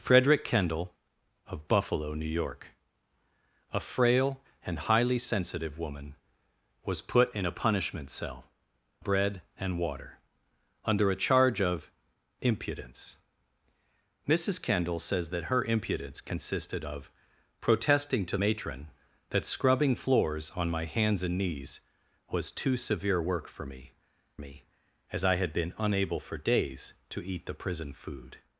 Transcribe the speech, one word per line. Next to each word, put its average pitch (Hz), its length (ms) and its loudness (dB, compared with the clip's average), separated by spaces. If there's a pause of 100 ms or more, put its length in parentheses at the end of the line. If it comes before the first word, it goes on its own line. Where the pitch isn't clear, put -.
Frederick 127 420 6
Kendall 90 520 0 (500)
of 76 220 -10
Buffalo, 78 480 2
New 78 180 -2
York, 80 360 -4 (1000)
a 104 80 0
frail 131 640 2 (240)
and 87 140 -2
highly 123 400 2
sensitive 82 580 -2
woman, 71 380 -6 (680)
was 95 200 -2
put 123 320 4
in 98 100 0
a 87 60 0
"punishment 85 580 0
cell" 65 360 -8 (540)
bread 98 420 0 (180)
and 92 200 -2
water, 71 400 -4 (680)
under 104 260 4
a 95 120 -2
charge 131 400 4
of 90 280 0 (520)
"impudence." - 760 -4 (1080)
Missus 175 320 2
Kendall 87 400 0
says 87 320 -2
that 85 140 -4
her 127 200 0
impudence 95 560 -2
consisted - 640 -4
of 73 260 -8 (480)
"protesting 120 680 2
to 98 140 -2
matron 78 500 -2 (400)
that - 140 0
scrubbing 131 520 2
floors 80 580 0
on 87 160 0
my 82 140 -2
hands 107 360 0
and 90 160 0
knees 78 440 -4 (500)
was 85 220 -2
too 131 240 0
severe 95 440 0
work 85 280 -2
for - 160 -10
me 67 260 -12 (460)
me 71 240 -12 (500)
as 95 120 -2
I 92 120 4
had 87 180 -2
been 85 240 -2
unable 98 400 0
for - 180 -8
days 82 580 0 (160)
to 95 140 -6
eat 90 220 -6
the 90 80 -6
prison 80 400 -6
food. 64 440 -12 (220)